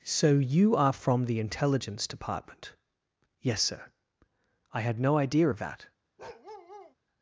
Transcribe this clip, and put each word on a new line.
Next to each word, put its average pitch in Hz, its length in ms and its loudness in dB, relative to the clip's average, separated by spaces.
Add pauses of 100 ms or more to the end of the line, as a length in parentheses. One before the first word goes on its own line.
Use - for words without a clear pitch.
"So 143 360 4
you 165 360 4
are 139 180 4
from 127 320 0
the 117 140 -2
Intelligence 110 680 -2
Department?" - 680 -10 (640)
"Yes, 117 200 -2
sir." - 300 -6 (800)
"I 123 80 -4
had 113 180 -2
no 135 200 2
idea 147 320 2
of 113 140 0
that." - 280 -10 (1400)